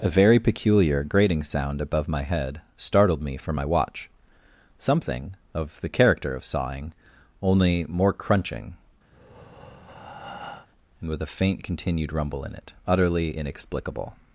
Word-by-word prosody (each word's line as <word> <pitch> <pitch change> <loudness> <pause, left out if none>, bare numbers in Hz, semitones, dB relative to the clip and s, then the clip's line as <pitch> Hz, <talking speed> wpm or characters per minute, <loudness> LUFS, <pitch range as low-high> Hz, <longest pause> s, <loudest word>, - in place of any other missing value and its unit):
A - - +2
very 105 +5 +7
peculiar 105 -10 +3
grating 85 0 +2
sound 70 -1 0
above 75 0 -2
my 75 -3 -3
head 70 +2 -4
startled 100 -7 +4
me 70 -3 -6
from 75 +3 -5
my 70 -1 -3
watch 85 +3 -2 0.7
something 70 +10 -1 0.2
of 80 -1 -6
the - - -5
character 65 - +3
of 65 - -10
sawing, 70 +4 -4 0.5
only 95 -3 +3
more 95 +4 +2
crunching, 100 -1 -2 2.2
and 80 - -8
with 80 - -5
a - - -4
faint 95 0 -1
continued 85 -3 -3
rumble 75 -3 -4
in - - -10
it - - -17
utterly 85 -3 +1
inexplicable. 75 -3 -7
80 Hz, 135 wpm, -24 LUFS, 75-95 Hz, 2.2 s, very